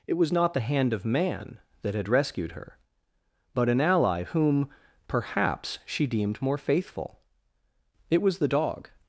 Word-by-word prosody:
It - - 0
was 170 -2 +2
not 170 -1 +3
the 135 - 0
hand 130 0 +1
of 110 -2 -4
man 165 +11 -1 0.2
that 100 0 -2
had 100 -1 -3
rescued 120 - +1
her; - - -15 0.7
but 120 -1 +2
an 120 +1 +4
ally 155 - +3
whom, 145 - +2 0.4
perhaps, - - -1
she 150 - -1
deemed 105 -1 -2
more 135 +1 0
faithful. 145 +5 -3 0.9
It 170 +1 +3
was 195 -2 +2
the 145 -5 +2
dog - - -1
140 Hz, 160 wpm, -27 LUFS, 115-165 Hz, 0.9 s, an